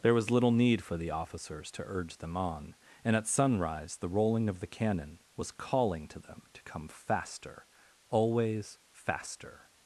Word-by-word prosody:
There 115 +1 +7
was 115 -1 +2
little 125 0 +6
need 120 0 +6
for 85 - -5
the 85 -1 -5
officers 80 +1 -7
to - - -8
urge 90 -4 -6
them 80 +2 -9
on, 85 -6 -4 0.3
and 115 -1 +4
at 110 0 +1
sunrise 90 - +2
the 90 - -5
rolling 110 +3 +3
of 95 -3 -4
the 105 - -7
cannon 85 -8 -3 0.2
was - - -5
calling 100 - 0
to - - -14
them - - -18
to - - -18
come 75 - -11
faster, - - -5 0.4
always 110 -1 +1
faster. - - -7
105 Hz, 170 wpm, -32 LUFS, 85-115 Hz, 0.4 s, There